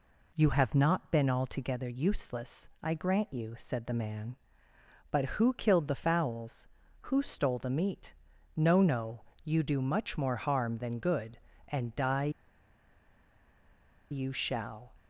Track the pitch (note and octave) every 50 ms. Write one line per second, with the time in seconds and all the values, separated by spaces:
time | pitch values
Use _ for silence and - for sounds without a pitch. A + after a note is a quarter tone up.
0 | _ _ _ _ - _ _ D#3 D#3 C#3+ B2 C#3+ C3+ - - C#3 C#3 D3+ F3+ -
1 | - - - D3+ C#3 C3+ B2+ B2+ C3 - - C#3 B2 - B2+ A#2+ B2+ B2 A#2+ B2
2 | C#3+ F#3+ G#3 - - - - A#2+ A#2 - - - - - - _ - D#3+ E3 D#3+
3 | - F3+ F#3+ G#3 G#3+ - - B2 A2+ A2 A#2 - - - C3 A#2+ A#2 A#2+ A#2+ A#2
4 | A2+ G#2+ G#2+ G#2+ G#2+ A#2 B2+ _ _ _ _ _ _ _ _ _ _ - - -
5 | _ - - D3 C3+ - - - A3 B3 B3 - - A3 F#3+ F3 D3+ C#3 C#3 -
6 | - E3 E3 F3 D#3+ B2 A2+ A#2 A#2 A2+ - - - - - _ - - - -
7 | - - C4 C#4 C#4 - - - - C3 B2+ A#2+ - B2+ C3 D3+ F#3 G3+ - -
8 | - - - - - - _ - _ _ _ D#3 D#3 E3 F3 F#3+ G3 E3+ C3 A#2
9 | A2+ A2+ A#2 A2+ - - _ - - D3+ D#3 D#3+ D3+ B2+ D3 C#3 C3 C3 D3 G#3
10 | - - - - C#3 C3 B2 A2+ - D3 C#3+ C3+ A#2+ A#2 A#2 A2 B2 A#2+ A#2+ A#2
11 | - F3 F3 A#2+ A2 A2+ A#2 - _ - _ - - - - C3+ A#2+ A#2 - -
12 | C3+ C3 C3+ C3+ C#3+ D3 D3+ _ _ _ _ _ _ _ _ _ _ _ _ _
13 | _ _ _ _ _ _ _ _ _ _ _ _ _ - - _ _ _ _ _
14 | _ _ D3 C3+ C3 C3+ C3+ - - - C3+ A#2 A2 A#2 A2+ G#2+ B2 A#2+ - -
15 | _